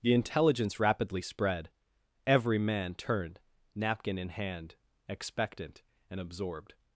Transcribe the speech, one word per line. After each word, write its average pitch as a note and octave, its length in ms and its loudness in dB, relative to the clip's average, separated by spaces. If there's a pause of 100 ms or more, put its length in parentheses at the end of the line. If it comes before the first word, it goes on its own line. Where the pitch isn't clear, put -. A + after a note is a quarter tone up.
The A#2+ 120 6
intelligence A#2+ 640 2
rapidly G#2 420 2
spread; F2+ 480 -4 (560)
every A#2+ 320 4
man G#2 380 0
turned, F2+ 440 -4 (360)
napkin G#2+ 420 -2
in F2+ 120 -6
hand, F2 460 -8 (320)
expectant - 760 -8 (260)
and F#2 100 -8
absorbed. F2+ 540 -8 (220)